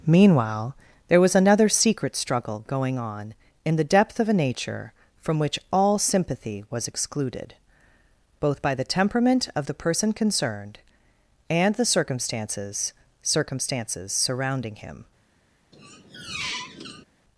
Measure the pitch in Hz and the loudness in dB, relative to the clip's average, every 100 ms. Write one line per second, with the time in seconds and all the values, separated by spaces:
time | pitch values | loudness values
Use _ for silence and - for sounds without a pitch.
0 | - 170 202 147 110 107 113 - - _ | 6 8 8 6 2 -6 -8 -10 -20 _
1 | _ 175 185 190 190 208 214 - 226 - | _ 4 6 6 6 6 4 4 2 2
2 | 135 - - 123 117 107 110 135 131 127 | -4 -6 -4 -4 -4 -10 -6 -4 -2 -4
3 | 117 104 107 - _ _ 151 160 151 196 | -6 -8 -12 -16 _ _ -2 0 4 4
4 | 214 - 220 202 135 117 - 107 113 _ | 4 0 0 2 2 -2 -8 -8 -12 _
5 | _ _ - 156 147 - _ 190 202 208 | _ _ -4 -2 -2 -4 _ 2 2 2
6 | - 196 170 131 117 101 104 120 - - | 0 0 -2 -6 -6 -10 -8 -8 -6 -8
7 | - 147 131 - - - _ _ _ _ | -6 -4 -4 -6 -14 -20 _ _ _ _
8 | _ _ _ _ 147 139 147 131 131 180 | _ _ _ _ -2 -2 -2 -2 -4 0
9 | 202 240 247 254 - - 139 147 170 165 | 0 2 2 2 0 -6 -6 -4 -2 0
10 | 214 208 214 190 131 104 101 - _ _ | -2 0 -2 0 -4 -6 -14 -18 _ _
11 | _ _ _ _ _ 165 190 208 240 180 | _ _ _ _ _ 2 2 2 2 2
12 | 151 127 - 117 107 - 101 101 - _ | 0 -4 -4 -6 -6 -8 -8 -6 -8 _
13 | _ _ - 160 143 131 - 131 110 87 | _ _ -2 -2 -2 -4 -4 -4 -6 -8
14 | 95 - - 127 135 135 113 104 92 71 | -6 -2 -2 -2 -2 -4 -6 -12 -16 -16
15 | - _ _ _ _ _ _ - 1077 1077 | -20 _ _ _ _ _ _ -20 -20 -20
16 | 1077 1077 1077 1077 1017 1017 1017 - - - | -20 -18 -12 -8 -8 -8 -12 -16 -18 -18
17 | - _ _ | -20 _ _